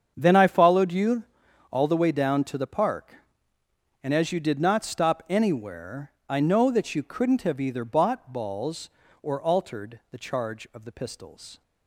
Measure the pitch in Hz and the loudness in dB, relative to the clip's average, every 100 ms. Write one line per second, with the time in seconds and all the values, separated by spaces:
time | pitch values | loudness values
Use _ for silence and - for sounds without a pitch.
0 | _ - 160 190 190 - 170 185 185 180 | _ 2 6 6 6 6 6 6 0 0
1 | 214 240 - _ _ _ _ 127 147 165 | 0 -2 -6 _ _ _ _ -2 0 2
2 | 170 143 135 143 139 135 131 - 208 87 | 2 0 0 0 -2 -6 -6 -2 -2 -4
3 | _ - _ _ _ _ _ _ _ _ | _ -20 _ _ _ _ _ _ _ _
4 | 135 151 165 175 156 143 175 214 - - | -2 0 0 -2 -2 0 0 0 -4 -2
5 | 160 160 - 196 220 135 104 85 87 131 | 0 0 -2 0 0 -2 -6 -12 -12 -12
6 | 143 _ - 139 151 208 254 233 - 156 | -14 _ -4 0 2 4 4 0 -2 -6
7 | - - 247 262 185 135 135 123 117 156 | -6 -4 0 0 0 -2 -4 -4 -2 2
8 | 190 254 - 127 107 98 139 165 - _ | 2 -2 -8 -8 -6 -6 -6 -8 -16 _
9 | _ _ 147 139 165 185 - 110 104 120 | _ _ -8 -4 0 0 0 -12 -12 -16
10 | _ 123 - 131 113 110 - 117 110 - | _ -16 -6 -4 -4 -8 -16 -16 -18 -12
11 | 127 - 85 - - - _ _ | -12 -12 -18 -20 -20 -20 _ _